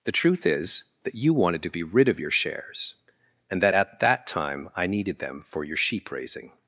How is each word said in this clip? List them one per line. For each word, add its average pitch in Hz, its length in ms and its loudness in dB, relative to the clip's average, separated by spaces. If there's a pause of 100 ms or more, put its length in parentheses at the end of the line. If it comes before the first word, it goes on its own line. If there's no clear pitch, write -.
The 117 80 -4
truth - 340 2
is 78 380 0 (200)
that - 120 -6
you 139 180 2
wanted 87 300 4
to 87 60 -4
be 85 140 -6
rid 107 240 4
of 95 120 2
your 76 120 -4
shares, - 640 -4 (540)
and 95 120 -2
that 98 140 4
at 95 280 0
that 123 260 2
time 71 500 -4
I 90 100 0
needed 98 320 -2
them 67 300 -10
for 76 160 -6
your 78 120 -6
sheep - 340 -4
raising. 65 420 -10 (160)